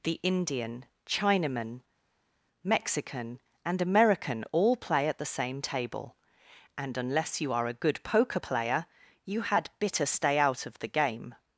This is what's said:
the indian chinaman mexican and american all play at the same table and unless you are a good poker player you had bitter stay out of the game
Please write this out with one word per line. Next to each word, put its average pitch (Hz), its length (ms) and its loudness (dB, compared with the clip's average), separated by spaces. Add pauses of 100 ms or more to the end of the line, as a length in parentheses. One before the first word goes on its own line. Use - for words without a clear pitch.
the 165 200 -2
indian 135 600 -2 (200)
chinaman 131 760 0 (800)
mexican 131 800 -4 (240)
and 175 160 -2
american 185 720 4
all 214 240 4
play 151 320 0
at - 80 -4
the - 80 -4
same 131 360 -4
table 120 540 -4 (600)
and 135 200 -4
unless 135 440 -2
you 143 100 0
are 120 160 0
a 120 60 -4
good 147 300 0
poker 226 360 2
player 123 480 -2 (400)
you 214 160 -4
had 196 380 0
bitter 180 260 0
stay 143 320 0
out 139 300 2
of 113 100 -16
the 117 100 -6
game 120 460 -2 (240)